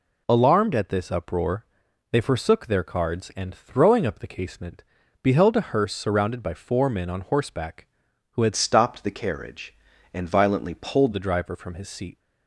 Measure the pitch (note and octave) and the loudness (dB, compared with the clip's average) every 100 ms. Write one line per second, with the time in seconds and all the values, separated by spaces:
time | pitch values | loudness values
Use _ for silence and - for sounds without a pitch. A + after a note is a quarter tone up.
0 | _ _ - A#2 B2 F3+ E3 A2+ F#2+ F#2+ | _ _ 2 4 6 6 4 -2 -2 -4
1 | - F2+ - F2 E2 F#2+ _ _ _ _ | -2 -6 -4 -2 -2 -4 _ _ _ _
2 | _ A#2+ - C3 - A3 - G2 - F2+ | _ 0 2 0 2 0 0 -4 -2 -4
3 | E2 F2 - - F#2 - _ B2 F3+ A#3+ | -2 -4 -10 -10 -10 -12 _ 4 4 4
4 | C3 - - - F2+ - F2 - _ _ | 0 -4 -12 -8 -8 -8 -14 -14 _ _
5 | _ _ C3 C3 G3+ A3+ - A2 G#2 - | _ _ 2 4 4 2 -2 -4 -4 -4
6 | - G#2 G#2 B2 F2+ E2 - B2 C3+ G2+ | -2 0 0 -4 -8 -10 -4 0 0 -2
7 | F2 F2+ - C#3+ - - D#2+ - _ _ | -4 -8 -2 -2 -2 -8 -10 -12 _ _
8 | _ _ _ - A2 - - A#2 A#2+ - | _ _ _ -2 -2 0 2 4 4 -2
9 | G#2 - G2+ D2 A#1 - - _ _ _ | -10 -6 -6 -6 -10 -16 -20 _ _ _
10 | _ F2+ F2 F#2+ G2+ G2+ - E2 - C3+ | _ -10 0 4 4 2 -4 -10 -2 2
11 | C3+ G2+ F#2+ F2+ - F2 - F2+ G2 - | 2 0 -2 -2 -4 -10 -12 -12 -14 -12
12 | F2 - _ _ | -14 -14 _ _